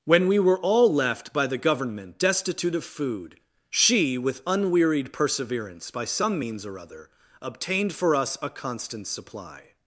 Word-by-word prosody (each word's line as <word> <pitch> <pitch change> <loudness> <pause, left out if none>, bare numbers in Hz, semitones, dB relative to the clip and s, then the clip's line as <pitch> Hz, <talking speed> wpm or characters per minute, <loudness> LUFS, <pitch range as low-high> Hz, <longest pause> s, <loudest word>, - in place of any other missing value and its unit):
"When 170 +3 +6
we 200 +2 +4
were 185 -1 +4
all 225 +6 +5
left 125 -5 -1
by 140 -2 +1
the 130 0 -3
government 120 - -2
destitute 185 -2 +1
of 165 - -3
food, 125 - -7 0.3
she, 190 - +5
with 130 +1 -3
unwearied 175 -7 +1
perseverance 120 - -3
by 120 -2 -6
some 195 - -1
means 110 -6 -6
or 100 -2 -11
other, 85 -2 -18 0.3
obtained 190 +2 -2
for 165 0 +1
us 135 -1 -1
a 145 - -4
constant 115 -5 -8
supply. - - -11
145 Hz, 160 wpm, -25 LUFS, 120-185 Hz, 0.3 s, When